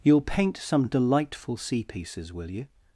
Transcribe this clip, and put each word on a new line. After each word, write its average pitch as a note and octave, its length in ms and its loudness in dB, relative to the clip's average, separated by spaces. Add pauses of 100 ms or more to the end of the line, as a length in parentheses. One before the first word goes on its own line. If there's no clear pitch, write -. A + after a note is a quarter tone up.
"You'll D3 180 8
paint F#3+ 360 0
some C#3 300 0
delightful C3 680 0
sea A#2+ 260 -4
pieces, F2 500 -12
will E2+ 160 -10
you?" A2 180 -10 (280)